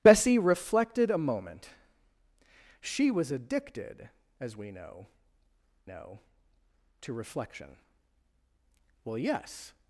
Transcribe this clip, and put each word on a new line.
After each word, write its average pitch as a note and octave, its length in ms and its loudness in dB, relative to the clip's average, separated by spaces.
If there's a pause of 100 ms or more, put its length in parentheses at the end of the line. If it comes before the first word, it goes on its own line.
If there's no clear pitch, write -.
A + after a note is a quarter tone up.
Bessie A3+ 360 8
reflected A3 720 0
a F#3 80 0
moment; G2 500 -6 (1080)
she - 320 0
was E3 200 0
addicted, C3+ 760 -8 (300)
as A2+ 180 -10
we G#2 140 -12
know F#2 340 -16 (800)
know, F#2 320 -16 (840)
to C3+ 120 -12
reflection. A2 640 -12 (1200)
"Well, A2+ 160 -8
yes." - 540 -6 (160)